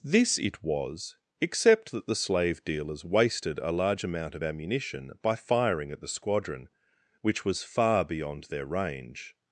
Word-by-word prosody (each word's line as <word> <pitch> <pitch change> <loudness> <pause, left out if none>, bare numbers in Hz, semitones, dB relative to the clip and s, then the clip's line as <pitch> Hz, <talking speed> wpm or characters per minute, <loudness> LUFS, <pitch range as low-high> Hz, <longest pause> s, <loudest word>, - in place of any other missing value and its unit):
This 220 +11 +5
it - - -3
was, - - -4 0.2
except 225 -1 +5
that 115 -4 -7
the 110 - 0
slave 90 -4 +1
dealers 75 0 -5
wasted 110 +6 +2
a 80 - -2
large 95 +3 +1
amount 80 -3 -4
of 80 - -7
ammunition 80 - -4
by 110 0 +2
firing 115 -13 +1
at 75 - -10
the - - -14
squadron, 100 -11 -3 0.5
which 110 0 0
was 95 -3 -1
far 115 -2 +3
beyond 75 -3 -6
their 70 -1 -6
range. 70 -8 -6
90 Hz, 160 wpm, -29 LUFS, 75-110 Hz, 0.5 s, This